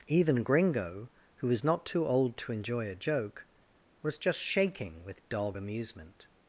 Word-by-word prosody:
Even 155 -6 +4
Gringo, 120 - +2 0.3
who 125 - -4
was 120 -2 +2
not 160 +3 +2
too 170 -3 0
old 125 -1 +2
to 125 - -6
enjoy 115 +1 -3
a 95 - -7
joke, 105 0 -3 0.5
was 155 -1 -2
just 180 - +1
shaking 100 - 0
with 95 -2 -14
dog 105 -3 -2
amusement. 105 -3 -9
120 Hz, 155 wpm, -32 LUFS, 100-155 Hz, 0.5 s, Even